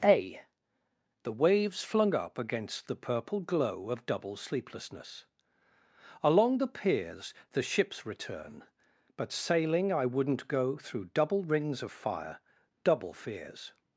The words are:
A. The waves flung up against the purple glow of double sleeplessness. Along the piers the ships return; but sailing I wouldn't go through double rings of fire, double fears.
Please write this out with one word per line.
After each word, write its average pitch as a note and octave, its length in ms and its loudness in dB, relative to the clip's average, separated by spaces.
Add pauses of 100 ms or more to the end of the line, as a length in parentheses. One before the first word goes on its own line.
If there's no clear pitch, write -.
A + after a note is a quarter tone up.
A. G2+ 380 4 (800)
The A#2 80 -4
waves F#3 520 4
flung G#3+ 320 4
up F2+ 240 -4
against A2+ 480 -6
the A#2+ 80 -2
purple B2 440 -4
glow A#2 520 -2
of A#2+ 160 -6
double G2+ 280 -4
sleeplessness. - 920 -8 (1000)
Along G#3+ 340 6
the B3+ 100 0
piers F#2 680 -2 (160)
the C#3 100 0
ships - 420 -2
return; D2+ 600 -10 (520)
but - 160 -6
sailing E3+ 600 0
I C#3 140 2
wouldn't C3 420 0
go C3+ 300 0
through G2 340 -8
double F3+ 320 2
rings D3+ 380 0
of A2 100 -8
fire, D#2+ 480 -4 (460)
double B2 280 2
fears. - 600 -10 (240)